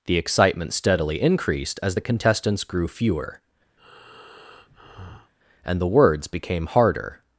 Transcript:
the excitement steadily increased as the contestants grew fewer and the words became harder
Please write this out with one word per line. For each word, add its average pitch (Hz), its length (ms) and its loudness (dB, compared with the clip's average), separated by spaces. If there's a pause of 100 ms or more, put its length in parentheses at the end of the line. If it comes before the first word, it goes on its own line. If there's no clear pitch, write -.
the 87 100 2
excitement 85 560 0
steadily 80 480 0
increased 85 640 -2
as 95 120 -4
the - 80 -2
contestants 110 640 0
grew 85 260 -2
fewer 85 520 -4 (2250)
and 90 160 -2
the 90 60 2
words 95 400 4
became 87 400 -4
harder 113 580 0 (140)